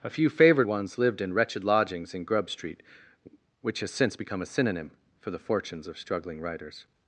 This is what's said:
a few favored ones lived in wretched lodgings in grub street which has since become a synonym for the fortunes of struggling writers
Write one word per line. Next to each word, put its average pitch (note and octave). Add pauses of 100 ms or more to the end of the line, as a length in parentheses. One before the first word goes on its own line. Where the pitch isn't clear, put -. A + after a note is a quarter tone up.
a A2+
few D#3
favored C#3+
ones G2+
lived A#2
in F#2+
wretched G#2+
lodgings G2+
in F2
grub G#2
street - (800)
which A#2
has G2
since A#2+
become F#2+
a E2+
synonym F2 (300)
for -
the F2
fortunes F2+
of E2
struggling E2+
writers D#2+ (220)